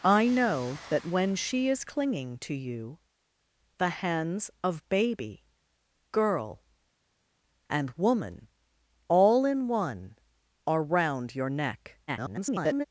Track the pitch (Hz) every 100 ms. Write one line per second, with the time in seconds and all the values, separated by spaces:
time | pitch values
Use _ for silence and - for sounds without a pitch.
0 | 185 208 233 247 240 143 123 139 - 151
1 | - 180 190 190 - 254 262 262 - -
2 | 277 185 127 120 - 139 131 117 113 160
3 | _ _ _ _ _ _ _ _ 180 -
4 | 180 165 165 190 - _ 185 160 _ 190
5 | 233 226 110 98 _ _ _ _ _ _
6 | _ 220 214 165 107 - _ _ _ _
7 | _ _ _ _ _ _ _ 147 135 160
8 | 202 240 104 87 - _ _ _ _ _
9 | - 175 202 240 277 277 247 233 165 101
10 | 92 107 _ _ _ _ - 160 151 175
11 | 160 135 123 131 131 139 139 117 - -
12 | - 131 135 208 - 214 160 277 285